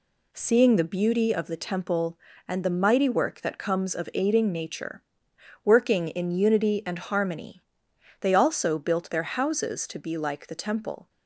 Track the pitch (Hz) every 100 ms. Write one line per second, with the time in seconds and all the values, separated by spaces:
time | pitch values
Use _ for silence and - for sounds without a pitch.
0 | _ _ _ - - 233 254 208 165 190
1 | 214 233 226 180 - 165 - 190 180 170
2 | 165 165 - - - 185 175 175 196 254
3 | 277 214 123 - - - - 190 190 -
4 | 170 - 196 226 220 170 160 - - -
5 | _ _ _ _ - - - 233 240 196
6 | 190 180 175 175 208 220 214 208 190 175
7 | - 202 190 160 - - _ _ _ _
8 | _ _ 190 185 285 - 175 156 165 165
9 | - 160 156 - 285 311 - - - 147
10 | 160 160 151 147 - 160 214 214 220 -
11 | - _